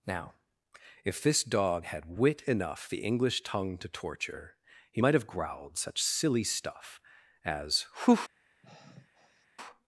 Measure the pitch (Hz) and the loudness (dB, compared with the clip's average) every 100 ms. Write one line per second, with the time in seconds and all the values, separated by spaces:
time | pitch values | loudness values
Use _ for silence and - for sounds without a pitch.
0 | - 90 78 - _ _ _ - - - | -4 -6 -6 -18 _ _ _ -20 -20 -6
1 | 98 - 147 151 - 110 98 87 85 80 | -4 2 2 2 2 2 4 2 -2 -10
2 | 80 87 135 151 - 113 85 - - - | -8 4 4 4 0 0 0 -6 -6 -4
3 | 104 117 123 - - 104 95 92 90 - | 0 2 2 0 -2 -2 -2 -6 -10 -8
4 | 85 71 - 71 76 _ _ - _ - | -8 -6 -8 -10 -14 _ _ -20 _ 2
5 | 127 147 107 92 80 71 71 - - - | 4 4 2 -6 -4 -6 -10 -8 -6 -2
6 | - - 160 120 101 - - - - - | -2 0 2 2 0 -4 -6 -10 -18 -20
7 | - - _ _ 87 76 73 - - - | -20 -20 _ _ -4 -4 -2 -2 -4 2
8 | - 240 - _ _ _ - - - - | 6 6 4 _ _ _ -20 -20 -20 -20
9 | _ _ _ _ _ - - - | _ _ _ _ _ -20 -20 -20